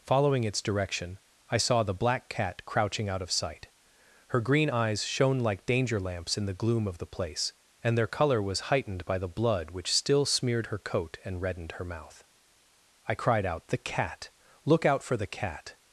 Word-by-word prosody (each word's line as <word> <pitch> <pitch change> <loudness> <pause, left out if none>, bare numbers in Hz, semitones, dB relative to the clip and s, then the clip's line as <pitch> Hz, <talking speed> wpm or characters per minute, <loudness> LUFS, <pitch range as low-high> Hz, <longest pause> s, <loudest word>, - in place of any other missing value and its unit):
Following 135 -1 +4
its 110 -1 -1
direction 95 -3 -2 0.3
I - - +3
saw 115 -2 +4
the 100 -2 -2
black 120 +7 0
cat 100 -6 -4
crouching 105 -1 0
out 95 -1 -3
of 95 - -8
sight. - - -1 0.6
Her 125 - +2
green 145 +6 +4
eyes 115 -6 +1
shone 135 -2 +3
like 105 -5 -1
danger 125 -3 +2
lamps 90 -2 -3
in 105 - -2
the 100 -1 -4
gloom 115 0 +1
of 90 -3 -6
the - - -8
place, - - -3 0.3
and 115 0 +2
their 115 -1 +3
colour 135 -1 +3
was 95 -2 -2
heightened 105 -11 0
by 95 0 -1
the 95 0 -5
blood 95 -4 0
which 90 0 -1
still 140 0 +5
smeared 120 -4 +2
her 105 - -6
coat - - -4
and 95 -2 -7
reddened 90 -3 -5
her 95 - -9
mouth. 80 -4 -13 0.8
I - - -1
cried - - +2
out: - - -5
"The - - -1
cat! - - -4 0.3
look 160 +3 +5
out 140 -2 +4
for 125 - -1
the 105 -3 -4
cat!" - - -7
110 Hz, 195 wpm, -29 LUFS, 95-125 Hz, 0.8 s, still